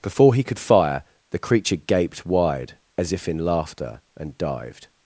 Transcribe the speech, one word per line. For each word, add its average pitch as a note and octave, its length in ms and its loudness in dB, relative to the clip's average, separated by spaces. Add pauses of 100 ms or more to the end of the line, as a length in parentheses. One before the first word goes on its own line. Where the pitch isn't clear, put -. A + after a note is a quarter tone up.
Before C3 320 6
he B2+ 80 2
could B2 160 -6
fire, D2+ 460 2 (260)
the - 80 -6
creature - 380 0
gaped F2 500 -2
wide, E2 520 -2 (200)
as F2+ 160 -4
if F2+ 160 -6
in D#2+ 80 -4
laughter, D#2+ 640 -4 (160)
and D2+ 180 -12
dived. B1 520 -8 (180)